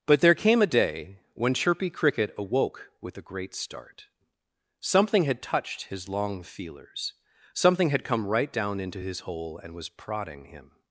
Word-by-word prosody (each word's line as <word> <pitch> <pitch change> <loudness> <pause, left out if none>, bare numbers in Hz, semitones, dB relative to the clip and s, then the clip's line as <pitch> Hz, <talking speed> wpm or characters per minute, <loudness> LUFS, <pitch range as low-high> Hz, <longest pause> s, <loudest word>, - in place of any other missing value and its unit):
But 150 -1 +6
there 170 0 +9
came 220 +7 +5
a 210 - +6
day 95 - 0 0.2
when 125 +2 +1
Chirpy 175 +4 +1
Cricket 130 -10 +1
awoke 100 -2 -2
with - - -11
a - - -11
great 95 0 -9
start. - - -9 0.7
Something 200 -1 +4
had 130 -2 -2
touched - - -3
his 95 -1 -9
long 100 -1 -4
feelers. 85 -1 -9 0.4
Something 180 -1 +5
had 140 -1 0
come 115 -4 -1
right 115 +7 0
down 100 -3 -2
into 95 +1 -7
his 95 -1 -6
hole 80 -2 -8
and 85 0 -13
was 85 -1 -8
prodding 85 -7 -8
him. - - -19
105 Hz, 170 wpm, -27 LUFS, 95-150 Hz, 0.7 s, there